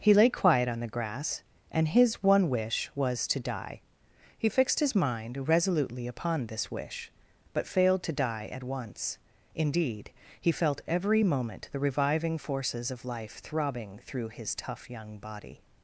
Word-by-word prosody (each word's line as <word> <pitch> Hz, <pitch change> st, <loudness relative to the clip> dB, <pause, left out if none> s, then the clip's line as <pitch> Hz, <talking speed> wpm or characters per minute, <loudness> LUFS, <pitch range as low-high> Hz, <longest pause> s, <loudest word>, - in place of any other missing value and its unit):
He 210 Hz, -1 st, +8 dB
lay 220 Hz, +5 st, +8 dB
quiet 155 Hz, -, +5 dB
on 120 Hz, -1 st, -2 dB
the 120 Hz, -, -3 dB
grass, 120 Hz, +6 st, -3 dB, 0.3 s
and 160 Hz, 0 st, +2 dB
his 235 Hz, +6 st, +5 dB
one 195 Hz, -3 st, +6 dB
wish 115 Hz, -3 st, -1 dB
was 130 Hz, -3 st, 0 dB
to -, -, +1 dB
die. -, -, -6 dB, 0.5 s
He 220 Hz, -, +1 dB
fixed 260 Hz, +4 st, +3 dB
his 290 Hz, -6 st, +2 dB
mind 130 Hz, -, -1 dB
resolutely 160 Hz, -8 st, +2 dB
upon 130 Hz, +2 st, -2 dB
this 110 Hz, 0 st, -4 dB
wish, -, -, -7 dB, 0.4 s
but -, -, -1 dB
failed 185 Hz, 0 st, +4 dB
to -, -, -2 dB
die 115 Hz, -7 st, -2 dB
at 130 Hz, -, -7 dB
once; 125 Hz, -4 st, -5 dB, 0.3 s
indeed 150 Hz, -8 st, -1 dB, 0.3 s
he 170 Hz, -, +4 dB
felt 150 Hz, -4 st, 0 dB
every 205 Hz, +6 st, +3 dB
moment 130 Hz, -, 0 dB
the 140 Hz, -, -3 dB
reviving 145 Hz, +4 st, +1 dB
forces 135 Hz, -4 st, -3 dB
of 125 Hz, -2 st, -8 dB
life 115 Hz, -4 st, -7 dB
throbbing 125 Hz, -10 st, -3 dB
through 120 Hz, -4 st, -5 dB
his 115 Hz, -1 st, -4 dB
tough 125 Hz, 0 st, -8 dB
young 110 Hz, -3 st, -10 dB
body. 105 Hz, 0 st, -12 dB
135 Hz, 165 wpm, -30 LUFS, 120-170 Hz, 0.5 s, He